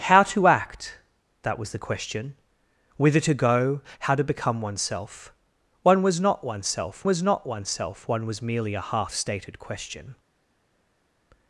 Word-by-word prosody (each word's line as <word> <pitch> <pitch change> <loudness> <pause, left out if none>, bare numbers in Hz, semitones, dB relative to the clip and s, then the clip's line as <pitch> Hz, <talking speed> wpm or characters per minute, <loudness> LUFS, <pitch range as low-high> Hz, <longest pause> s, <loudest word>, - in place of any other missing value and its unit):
How 190 +1 +9
to 195 -3 +5
act, - - +2 0.5
that - - -3
was - - -8
the - - -8
question? 135 +6 -6 0.6
Whither 150 +2 +6
to 155 -1 +2
go, 125 +3 +2 0.2
how 140 - +2
to 145 - +1
become 125 -5 -2
oneself? 100 -3 -5 0.5
One 185 +1 +7
was 190 -3 +2
not 200 +2 +1
oneself 105 - -4
was 190 -3 +2
not 200 +1 +1
oneself, 100 -4 -6
one 115 -1 -2
was 110 -1 -6
merely 115 -3 -3
a 100 - -4
half - - -3
stated - - -4
question. - - -11
135 Hz, 145 wpm, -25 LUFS, 115-175 Hz, 0.6 s, How